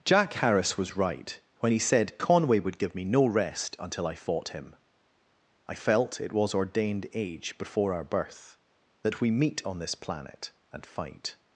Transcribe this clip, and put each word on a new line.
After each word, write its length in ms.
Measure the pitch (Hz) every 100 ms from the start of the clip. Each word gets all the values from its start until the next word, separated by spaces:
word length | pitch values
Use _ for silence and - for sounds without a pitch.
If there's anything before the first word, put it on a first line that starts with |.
Jack 300 | - 190 202
Harris 440 | - 123 101 90 -
was 200 | 92 95
right 440 | 92 67 - - _ _
when 120 | 117
he 80 | 113
said 380 | - 127 107 -
Conway 420 | - 175 151 107
would 200 | 92 90
give 160 | 95
me 80 | 92
no 220 | 92 127 131
rest 480 | 107 87 - - -
until 300 | 87 - 85
I 80 |
fought 340 | 82 - 82 -
him. 260 | 78 69 - _ _ _ _ _ _ _ _ -
I 80 |
felt 440 | 92 - 110 123 -
it 140 | 90
was 220 | 104 104
ordained 520 | 98 95 113 107 101 95
age 440 | 113 98 82 - -
before 360 | 95 - 101
our 100 | 87
birth 540 | 78 98 82 - - _ _ _ _ _
that 180 | 110 -
we 80 | 120
meet 340 | 113 151 -
on 140 | 98 90
this 140 | 82
planet 580 | - - 80 67 - - _ _
and 140 | 78
fight. 520 | - - 80 - - - _